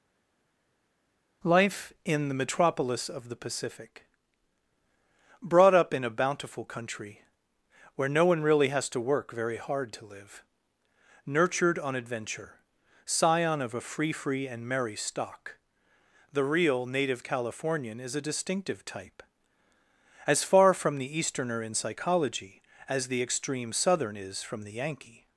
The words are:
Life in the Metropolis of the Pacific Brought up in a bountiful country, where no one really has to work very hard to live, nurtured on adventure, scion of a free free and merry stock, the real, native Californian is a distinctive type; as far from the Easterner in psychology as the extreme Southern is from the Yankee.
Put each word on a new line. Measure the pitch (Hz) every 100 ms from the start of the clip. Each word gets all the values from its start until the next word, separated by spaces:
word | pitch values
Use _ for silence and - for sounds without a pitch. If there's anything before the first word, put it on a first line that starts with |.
| _ _ _ _ _ _ _ _ _ _ _ _ _ _
Life | 170 175 202 - - -
in | - 151 143
the | 135
Metropolis | 131 - 170 160 127 120 -
of | 151 120
the |
Pacific | 117 - - 123 - 113 - _ _ _ _ _ _ _ _ _ _ _ _ _ -
Brought | 185 170 190
up | 185 160
in | 139
a | 123
bountiful | 110 135 143 123 -
country, | 110 127 117 - 104 107 _ _ _ _ _ _ - -
where | 135
no | 147
one | 175 165
really | 151 151 135
has | 139 -
to | 131
work | 117 139 -
very | 117 113 113
hard | - 139 120
to | - 107
live, | 101 101 - _ _ _ _ _ _ _ - -
nurtured | 143 180 - 175 170
on | 147 131
adventure, | 120 117 107 - 95 - _ _ _ _ -
scion | - 170 165 165 151
of | 123
a | 117
free | - - 156
free | - 151 135 135
and | 117 120
merry | 131 120 104
stock, | - - 107 - - - _ _ _ _ _ _ _
the | 143
real, | 139 160 165 127
native | 123 135 135 123
Californian | - 135 117 - 160 160 117 110
is | 127
a | 143
distinctive | 143 147 - 190 190 104
type; | - 104 95 - - _ _ _ _ _ _ _ _ - -
as | 147
far | - 190 190
from | 180 160 143
the | 131 156
Easterner | 156 - 123 117
in | 110
psychology | 110 113 104 180 180 139 - 95 - _ - -
as | 135 127
the | 127
extreme | 120 - - 131 117
Southern | 104 185 180 113 104
is | 95 95
from | - 113
the | 104
Yankee. | 107 147 143 117 117 _